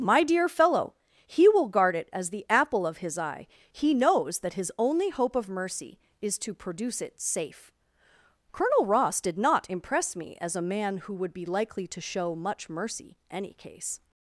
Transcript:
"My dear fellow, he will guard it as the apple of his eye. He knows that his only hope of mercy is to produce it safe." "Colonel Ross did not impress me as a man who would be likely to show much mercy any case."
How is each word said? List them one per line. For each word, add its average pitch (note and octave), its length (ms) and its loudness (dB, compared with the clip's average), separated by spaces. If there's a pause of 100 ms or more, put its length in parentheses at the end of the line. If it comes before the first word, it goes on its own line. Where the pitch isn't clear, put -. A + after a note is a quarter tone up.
"My B3 220 4
dear E4+ 260 2
fellow, D#4+ 460 2 (320)
he F4 200 6
will G4+ 200 6
guard F#3 280 4
it E3 160 -6
as F3+ 200 -4
the G3+ 180 -8
apple A3+ 380 4
of D#3+ 100 -4
his E3+ 220 -6
eye. D#3 260 -6 (260)
He D4+ 220 0
knows B3+ 460 2
that - 160 -4
his F#3 240 -4
only D#4+ 320 0
hope A#3+ 240 -2
of A#3 120 -2
mercy F#3 520 -8 (240)
is G3+ 160 -4
to G3+ 160 -8
produce G3 480 -6
it - 180 -12
safe." - 500 -6 (800)
"Colonel A4 360 4
Ross G#3+ 340 2
did E3+ 160 -2
not C#4 320 2
impress B3+ 460 -4
me E3 260 -12
as E3+ 140 -6
a F3+ 60 -2
man G3 360 -2
who F#3+ 160 -10
would F#3 200 -6
be F3+ 120 -8
likely G3 400 -4
to - 160 -12
show F3 340 -4
much E3+ 320 -6
mercy - 520 -8 (100)
any F#3+ 240 -8
case." - 460 -12 (260)